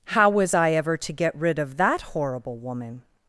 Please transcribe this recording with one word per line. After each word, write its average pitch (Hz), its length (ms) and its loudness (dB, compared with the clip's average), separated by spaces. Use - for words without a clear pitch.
How 208 240 4
was 202 260 2
I 165 180 4
ever 160 260 0
to - 140 -10
get 160 240 -2
rid 160 220 0
of 170 180 -4
that 226 260 2
horrible 127 560 -6
woman? 120 440 -10